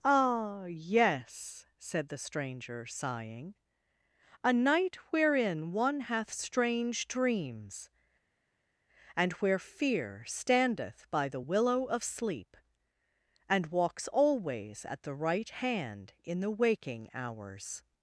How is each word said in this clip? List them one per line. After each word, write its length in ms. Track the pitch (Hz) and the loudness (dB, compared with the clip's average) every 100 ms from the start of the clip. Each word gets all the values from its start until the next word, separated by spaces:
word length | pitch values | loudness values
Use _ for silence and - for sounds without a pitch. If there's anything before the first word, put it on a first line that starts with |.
"Ah, 600 | 277 277 262 233 214 202 | 6 6 6 2 -2 -6
yes!" 1000 | 180 165 165 226 220 139 123 - - - - _ | -8 -10 2 4 6 2 -6 -16 -14 -16 -20 _
said 320 | - 170 147 | -4 -4 -4
the 80 | 147 | -8
stranger 720 | - 156 135 127 - 120 117 | -6 -4 -4 -6 -8 -10 -10
sighing, 680 | - 139 120 110 113 165 - _ _ _ _ _ _ _ - | -6 -4 -4 -6 -10 -14 -16 _ _ _ _ _ _ _ -2
"a 80 | 247 | 2
night 420 | 240 262 320 370 - - | 4 4 4 2 -4 -2
wherein 600 | 320 311 285 220 160 160 | 4 6 4 2 0 -2
one 280 | 196 254 294 | 0 0 0
hath 320 | 240 226 220 | -2 -4 -4
strange 760 | - - - 240 233 240 226 - | -8 -2 0 2 0 -2 -4 -4
dreams, 840 | 254 254 220 139 113 101 - - _ _ _ _ _ _ _ _ _ _ _ - - | 0 2 0 -2 -8 -12 -14 -18 _ _ _ _ _ _ _ _ _ _ _ -8 0
and 160 | 180 | 0
where 260 | 170 196 190 | 2 2 2
fear 680 | - - 285 214 107 98 117 | -2 -2 0 2 -2 -8 -12
standeth 800 | - - 247 254 208 107 - - | -6 2 4 4 0 -6 -10 -4
by 180 | 156 139 | -2 0
the 120 | 135 | -4
willow 460 | 127 196 247 247 | 0 2 2 0
of 200 | 262 240 | 0 -4
sleep, 540 | - - 226 139 - _ _ _ _ _ _ _ _ _ _ | -4 -4 -4 -4 -10 _ _ _ _ _ _ _ _ _ _
and 180 | 196 160 | 0 2
walks 400 | 175 175 - - | 2 2 0 -2
always 800 | 247 294 269 165 120 104 104 - | 4 4 4 -2 -6 -8 -12 -10
at 160 | 139 | -8
the 120 | 156 | -8
right 360 | 139 160 180 226 | -2 0 0 -2
hand 640 | - 254 226 123 101 92 _ | -6 -2 -2 -4 -8 -14 _
in 160 | - 180 | -6 -4
the 100 | 196 | -4
waking 600 | 208 233 214 - 113 113 | 2 2 2 -4 -10 -10
hours." 680 | 131 123 110 101 98 - - _ _ | -8 -8 -8 -12 -12 -12 -14 _ _